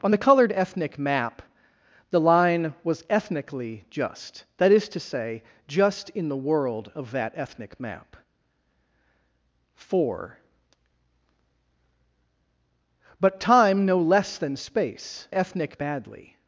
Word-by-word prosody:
On 200 - +2
the 210 - +5
colored 255 -2 +6
ethnic 185 -6 -3
map 140 -5 -2 0.7
the 175 - +4
line 170 -1 +4
was 165 -1 -3
ethnically 140 - -4
just, - - -8
that 185 +2 +5
is 210 0 +5
to 200 - -8
say, 115 -7 -7 0.2
just 200 +5 +1
in 185 -8 -5
the 140 - -4
world 130 -7 -2
of 130 -6 -11
that - - -4
ethnic - - -11
map. - - -12 1.6
Four - - -3 2.8
But 190 0 +2
time, 205 -5 +6
no 185 -1 +3
less 200 +4 +2
than 145 -6 -4
space, - - -6
ethnic 185 -5 -3
badly. 145 -5 -9
170 Hz, 115 wpm, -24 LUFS, 140-195 Hz, 2.8 s, colored